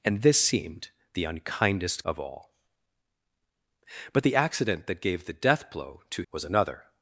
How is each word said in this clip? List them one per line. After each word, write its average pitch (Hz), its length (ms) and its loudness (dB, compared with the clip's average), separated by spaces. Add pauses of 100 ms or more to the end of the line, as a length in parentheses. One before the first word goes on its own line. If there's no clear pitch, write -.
And 104 180 0
this 147 220 6
seemed 80 460 -2 (240)
the 85 120 -2
unkindest 90 800 -2
of 80 140 -4
all. 69 340 -12 (1600)
But 131 100 2
the 135 120 2
accident 123 520 0
that 92 140 -6
gave 90 240 -2
the - 80 -10
death 135 380 2
blow 69 300 -10 (100)
to - 220 -6
was 76 120 -6
another. 92 400 0 (160)